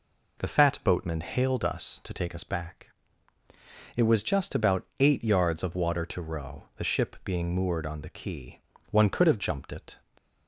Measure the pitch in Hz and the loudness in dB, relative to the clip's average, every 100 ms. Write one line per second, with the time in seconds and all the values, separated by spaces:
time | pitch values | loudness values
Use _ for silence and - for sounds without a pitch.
0 | _ _ _ _ 87 - 147 - - 90 | _ _ _ _ -2 4 4 4 2 2
1 | 85 82 - - 131 127 82 80 - - | 0 -4 -4 -2 0 0 -2 -4 -10 -10
2 | - - 85 85 - 87 85 - - _ | -12 -6 -4 -4 -6 -6 -6 -14 -20 _
3 | _ _ _ _ _ - - - - - | _ _ _ _ _ -20 -20 -20 -10 0
4 | 113 110 - 196 - 120 107 95 - _ | 4 4 2 0 0 0 2 0 -4 _
5 | 143 143 113 98 87 80 90 90 85 87 | 2 2 2 4 4 0 -2 0 0 0
6 | 82 - 80 78 69 71 - _ - - | -4 -6 -6 -6 -6 -12 -16 _ -4 -2
7 | 123 - - 87 85 90 92 85 76 76 | -2 -4 -4 -2 0 0 0 -2 -4 -6
8 | - - - 80 64 - _ _ _ 107 | -10 -10 -8 -8 -10 -18 _ _ _ 4
9 | 104 - 170 110 - 71 - 76 - - | 4 4 4 4 -2 -4 -6 -12 -12 -20
10 | _ _ _ _ | _ _ _ _